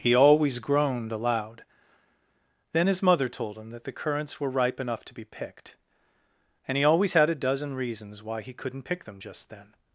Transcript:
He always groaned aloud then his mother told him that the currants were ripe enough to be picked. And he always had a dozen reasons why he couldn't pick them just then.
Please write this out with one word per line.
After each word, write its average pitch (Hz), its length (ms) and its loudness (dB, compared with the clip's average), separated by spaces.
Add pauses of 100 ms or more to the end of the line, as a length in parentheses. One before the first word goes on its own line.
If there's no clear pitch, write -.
He 120 140 4
always 143 420 6
groaned 127 540 0
aloud 113 520 -4 (1080)
then 170 160 2
his 190 160 0
mother 165 240 4
told 107 300 -6
him 110 140 -14
that 117 120 -12
the 127 80 -8
currants 147 480 -6
were 139 100 -2
ripe 127 300 0
enough 123 260 -4
to - 80 -14
be 110 120 -12
picked. - 500 -14 (920)
And 135 100 -4
he 139 60 0
always 165 320 4
had 156 160 6
a 165 40 -2
dozen 139 400 -4
reasons 110 480 -8
why 110 200 -8
he 120 120 -12
couldn't 131 300 -10
pick 180 220 -8
them 98 160 -16
just 95 320 -12
then. 101 260 -18 (180)